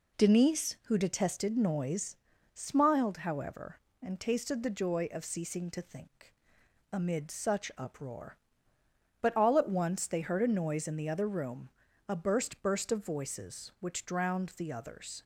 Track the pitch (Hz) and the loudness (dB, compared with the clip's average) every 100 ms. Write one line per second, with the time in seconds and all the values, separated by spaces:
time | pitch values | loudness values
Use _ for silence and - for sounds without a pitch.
0 | _ - 208 220 277 311 - - - 214 | _ 4 8 10 8 4 -4 -8 -2 0
1 | 185 - 180 - 202 226 202 151 131 190 | 2 0 -2 0 -2 2 2 0 -2 -4
2 | - - _ _ _ - - 277 294 294 | -6 -12 _ _ _ -14 0 4 6 6
3 | 233 175 170 147 - - - - _ _ | 2 0 -4 -2 -4 -8 -14 -14 _ _
4 | 202 185 - 233 - 269 240 202 185 170 | -10 -4 0 0 0 -2 -2 -2 0 0
5 | 170 160 - - 170 180 175 175 - 135 | -2 -6 -6 -6 -6 -6 -6 -8 -10 -16
6 | - _ - _ _ _ _ _ _ 196 | -16 _ -20 _ _ _ _ _ _ -2
7 | 175 165 151 - 226 202 - - 127 - | 0 -2 -4 -4 0 0 -2 -10 -12 -10
8 | 135 117 - - _ _ _ _ _ _ | -10 -10 -12 -18 _ _ _ _ _ _
9 | _ _ 233 226 214 294 - 185 170 190 | _ _ 2 6 6 6 4 0 0 0
10 | - 170 165 180 240 196 160 151 156 156 | -2 -2 0 2 2 2 2 -2 -2 -4
11 | 151 165 208 190 131 131 135 _ _ _ | -2 -2 -2 -2 -4 -8 -14 _ _ _
12 | - 185 190 220 - - 196 196 - 220 | -8 -4 2 0 0 -4 -2 -2 -2 -4
13 | 190 151 135 - 92 - - _ 180 - | -2 -4 -4 -8 -10 -12 -16 _ -8 -6
14 | - 180 185 185 185 - 165 120 - - | -4 -2 0 0 -4 -6 -6 -6 -10 -14
15 | - - | -14 -14